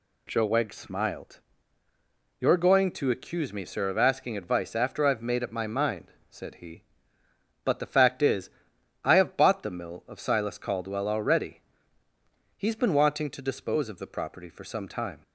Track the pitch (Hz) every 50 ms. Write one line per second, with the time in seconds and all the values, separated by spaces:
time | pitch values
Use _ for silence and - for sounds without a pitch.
0 | _ _ _ _ _ - - 117 110 101 110 117 117 101 - - - - 95 95
1 | 107 104 85 71 71 _ - - _ _ _ _ _ _ _ _ _ _ _ _
2 | _ _ _ _ _ _ _ _ 123 135 180 175 160 180 190 190 196 185 185 -
3 | 143 131 117 - - - - 175 156 107 101 101 90 - - 110 101 98 92 104
4 | 120 131 135 - - 127 110 101 90 92 123 110 95 - - 113 120 131 - -
5 | 151 143 131 107 113 120 120 123 120 98 104 117 110 107 110 131 147 135 101 85
6 | - - - _ _ _ - - - 85 - - - 85 82 - _ _ _ _
7 | _ _ _ _ _ _ _ _ _ _ _ _ _ 131 123 - 123 - - 139
8 | 131 123 - - 147 135 110 98 90 - _ _ _ _ _ _ _ _ _ _
9 | - 131 151 185 185 - - - 147 175 196 - - 104 92 87 87 85 87 -
10 | _ - 113 - - - 120 110 104 104 - - - 117 101 92 90 98 98 98
11 | 101 104 107 110 107 127 160 160 98 80 - _ _ _ _ _ _ _ _ _
12 | _ _ _ _ _ _ _ _ _ _ _ _ - 220 220 - 254 208 151 143
13 | 151 151 143 - 156 139 - - 131 135 120 - _ 113 110 156 131 110 98 -
14 | 98 - - - 82 78 - 85 87 85 - - 95 - - 107 98 92 - -
15 | 117 101 82 73 _ _